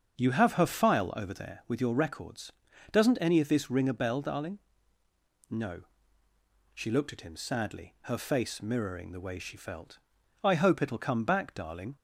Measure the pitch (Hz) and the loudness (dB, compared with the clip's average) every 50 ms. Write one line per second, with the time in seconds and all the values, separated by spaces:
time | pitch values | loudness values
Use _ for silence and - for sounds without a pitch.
0 | _ _ _ - 123 131 127 160 233 226 - - 170 - - - - 226 170 113 | _ _ _ 0 2 2 6 6 4 4 6 4 2 2 4 4 4 4 4 4
1 | 95 90 - 113 104 90 95 - 98 95 87 - _ - 120 113 127 120 117 131 | 2 -2 -4 -6 -6 -8 -8 -10 -10 -12 -12 -16 _ -6 -2 0 0 0 0 0
2 | 156 - - - 87 82 - - - - _ _ _ _ _ - - - - 214 | -4 -6 -8 -12 -14 -14 -14 -16 -18 -18 _ _ _ _ _ -20 -20 2 4 6
3 | 214 240 247 - 170 165 175 160 147 143 151 143 - - 123 135 131 131 123 - | 6 6 4 4 4 4 4 4 6 4 2 2 2 2 0 2 2 2 0 0
4 | 127 117 120 143 139 151 143 143 147 170 202 202 _ _ _ _ _ _ _ _ | 0 0 0 -2 -4 -4 -4 -4 -6 -6 -10 -12 _ _ _ _ _ _ _ _
5 | _ _ _ _ _ _ _ _ _ _ 110 110 113 95 85 85 90 _ _ _ | _ _ _ _ _ _ _ _ _ _ -4 -4 -4 -4 -6 -10 -14 _ _ _
6 | _ _ _ _ _ _ _ _ _ _ _ _ _ _ _ - - 113 110 139 | _ _ _ _ _ _ _ _ _ _ _ _ _ _ _ -8 -4 0 0 0
7 | 143 - - - - 85 82 - - - 135 120 107 98 - 87 85 90 _ _ | 0 0 -12 -14 -14 -14 -12 -12 -6 -4 -2 -2 -2 -4 -6 -12 -14 -16 _ _
8 | - - 120 107 - - 151 127 110 - - - 104 104 123 123 107 95 90 87 | -6 -6 -6 -6 -2 0 0 0 0 -2 -6 -8 -4 -2 -2 -2 -2 -2 -6 -8
9 | 87 90 90 90 90 95 92 87 - - - - - - 90 80 - _ - _ | -10 -10 -12 -8 -8 -8 -8 -8 -10 -12 -14 -12 -10 -10 -10 -10 -12 _ -20 _
10 | _ _ _ _ _ _ _ _ - 202 185 143 180 190 160 - 151 135 120 107 | _ _ _ _ _ _ _ _ 2 2 2 6 4 4 4 4 0 -2 -2 -4
11 | - - 127 113 113 117 185 196 - - _ - 87 78 82 87 98 120 143 _ | -2 0 0 0 2 2 0 0 -2 -6 _ -10 -8 -8 -8 -8 -10 -10 -10 _